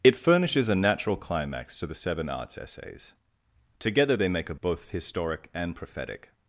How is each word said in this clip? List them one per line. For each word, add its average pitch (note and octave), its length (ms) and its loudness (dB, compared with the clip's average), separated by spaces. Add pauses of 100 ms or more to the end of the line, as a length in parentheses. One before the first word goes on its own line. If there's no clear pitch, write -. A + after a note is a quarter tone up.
It C3 120 10
furnishes E3+ 520 4
a A2 60 2
natural G2 420 2
climax C#2+ 640 -6
to F2+ 60 -2
The D2+ 80 -8
Seven D#2+ 340 -4
Arts B1+ 300 -8
essays; - 560 -12 (640)
together C3 400 2
they G2 120 2
make F2 200 -2
a E2 120 -6
both F2 300 -2
historic E2 640 -6
and F2 200 -6
prophetic. - 600 -12 (140)